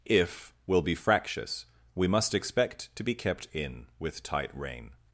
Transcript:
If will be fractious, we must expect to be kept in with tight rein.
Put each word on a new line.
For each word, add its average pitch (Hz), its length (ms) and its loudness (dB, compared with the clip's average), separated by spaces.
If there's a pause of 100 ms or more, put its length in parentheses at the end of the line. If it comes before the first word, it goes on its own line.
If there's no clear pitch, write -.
If - 480 2 (120)
will 90 160 6
be 80 140 0
fractious, - 680 0 (300)
we 92 120 4
must 104 260 2
expect - 640 -2
to - 80 -8
be 117 100 0
kept - 400 -4
in 64 320 -6 (140)
with 80 240 -6
tight - 300 -4
rein. 62 380 -10 (220)